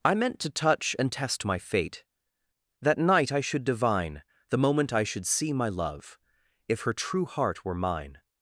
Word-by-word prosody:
I 190 - +5
meant 245 +4 0
to 160 - -2
touch 155 +1 +2
and 130 0 0
test 130 -2 -2
my 95 -3 0
fate; - - -3 0.8
That 150 +3 +3
night 160 -4 +5
I 140 - +2
should 140 0 -2
divine, 105 - 0 0.3
The 120 - +1
moment 140 -1 +3
I 110 -1 +3
should 100 -3 -5
see 155 +9 +3
my 125 -4 0
love, 85 -7 -6 0.5
If 115 -1 -1
her 120 - 0
true 185 - -2
heart 140 -5 -2
were 95 -2 -4
mine. 80 -6 -4
125 Hz, 185 wpm, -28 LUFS, 95-150 Hz, 0.8 s, I